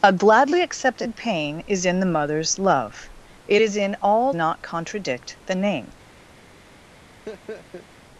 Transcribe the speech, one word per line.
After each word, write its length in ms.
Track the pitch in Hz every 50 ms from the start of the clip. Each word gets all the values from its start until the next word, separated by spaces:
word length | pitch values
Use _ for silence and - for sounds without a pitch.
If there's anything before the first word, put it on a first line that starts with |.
| -
A 80 | 196
gladly 520 | 190 175 202 214 214 233 277 269 339 359 349
accepted 520 | - - - - 262 240 - - 240 220
pain 480 | - - 233 196 160 151 147 151 165 -
is 180 | - 202 185 180
in 140 | 180 175 185
the 80 | 190
mother's 500 | 185 165 156 147 143 151 156 160 - -
love; 540 | - 196 190 160 135 113 104 - - - - - - - - - - -
it 160 | - 208 208
is 160 | 226 214 196
in 220 | 208 202 196 202 -
all 320 | - 202 208 226 247 269
not 300 | 269 170 165 160 165 -
contradict 720 | - - - 170 165 - - 208 180 147 127 123 - - - - -
the 100 | - 190
name. 380 | 185 196 208 180 131 92 - - - - - - - - - - - - - - - - - - - - - - - - - - - - 214 208 185 - - 220 185 - - - 175 - - - - - - -